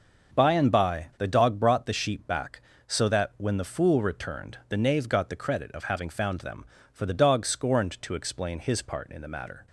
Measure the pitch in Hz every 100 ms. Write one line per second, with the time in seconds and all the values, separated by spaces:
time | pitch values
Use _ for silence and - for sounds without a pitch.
0 | _ _ _ - 143 170 135 107 92 85
1 | 80 _ 98 117 120 104 117 120 - 107
2 | - 101 - 82 - - _ - _ -
3 | 110 104 101 - 104 98 92 - 180 139
4 | 104 80 - 71 50 - _ 104 123 147
5 | 120 104 92 - - 120 60 - - 92
6 | 87 - 104 92 - 53 - - _ -
7 | 98 90 143 127 - - 127 127 98 -
8 | - 85 - - 90 82 - 117 - 78
9 | - 85 76 76 58 50 -